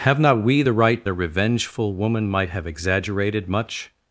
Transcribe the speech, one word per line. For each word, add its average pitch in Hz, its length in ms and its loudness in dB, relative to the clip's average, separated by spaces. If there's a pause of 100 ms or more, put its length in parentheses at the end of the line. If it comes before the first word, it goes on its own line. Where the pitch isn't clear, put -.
Have 139 180 2
not 139 220 4
we 135 220 2
the 131 100 2
right 113 360 2
a 98 40 -2
revengeful 98 840 -2
woman 110 340 -2
might 95 200 0
have 87 140 -6
exaggerated 95 840 -2
much? 104 420 -4 (200)